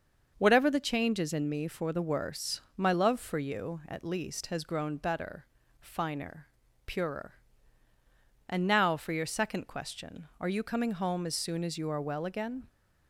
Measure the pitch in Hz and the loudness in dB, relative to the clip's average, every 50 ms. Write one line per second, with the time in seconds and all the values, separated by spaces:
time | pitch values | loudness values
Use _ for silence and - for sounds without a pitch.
0 | _ _ _ _ _ _ _ - 190 208 233 262 262 294 277 285 - - - - | _ _ _ _ _ _ _ 6 8 10 10 10 8 6 4 4 2 2 2 2
1 | 233 233 220 190 165 151 170 151 147 147 151 147 151 165 - - 165 160 160 175 | 4 2 2 2 0 0 0 0 0 0 0 -2 -2 -4 -4 -2 -2 -2 0 0
2 | 170 160 147 139 - - - - - - - - - _ _ - 190 185 180 175 | 0 2 0 0 0 -2 -6 -6 -6 -6 -6 -6 -8 _ _ 2 2 4 6 6
3 | 185 220 254 240 - - - 156 143 139 - - 98 147 170 160 151 - - - | 6 4 4 2 -4 -4 -4 -2 -2 -2 -4 -4 -4 -6 -6 -8 -8 -10 -10 -8
4 | - 170 185 185 151 - - - - - 175 165 151 - 170 156 151 151 151 143 | -4 -4 -4 -4 -4 -6 -6 -8 -6 -4 -4 -4 -4 -2 -2 -2 0 -2 -4 -2
5 | - 175 165 160 - - - - - _ _ _ _ _ _ _ - - - - | -2 -2 -2 -2 -4 -10 -10 -14 -16 _ _ _ _ _ _ _ -20 -8 -4 -2
6 | 170 160 147 143 143 165 - 160 147 _ _ _ _ _ _ _ _ - - 196 | -2 -2 -2 -6 -6 -8 -10 -14 -20 _ _ _ _ _ _ _ _ -6 -2 -2
7 | 175 156 139 143 - - - - _ _ - _ - - _ _ _ _ _ _ | -2 -2 -4 -6 -10 -12 -16 -20 _ _ -20 _ -20 -20 _ _ _ _ _ _
8 | _ _ _ _ _ _ _ _ _ - 185 180 180 190 208 214 196 175 160 147 | _ _ _ _ _ _ _ _ _ -2 0 0 4 4 6 6 6 4 2 0
9 | - - 165 160 160 156 - - 220 - - 180 - - - - - - - - | -2 -4 -2 -2 -2 -2 0 -2 -2 0 -2 -8 -8 -8 -10 -10 -10 -8 -12 -12
10 | - - - - 160 - _ _ - 180 196 208 220 - 233 233 240 233 208 165 | -12 -12 -14 -14 -16 -18 _ _ -2 -2 -2 -2 -2 -2 -2 0 0 0 -2 -2
11 | 190 180 180 180 175 165 156 - - - 170 170 175 175 160 160 156 156 151 147 | -2 -2 0 -2 -2 -2 -4 -4 -4 -2 -2 -2 -2 -2 -4 -4 -4 -2 -2 -2
12 | 143 151 143 151 165 185 185 214 214 233 247 262 240 - _ _ _ _ _ _ | -2 -2 -2 -2 -4 -4 -4 -4 -6 -4 -6 -8 -12 -14 _ _ _ _ _ _
13 | _ | _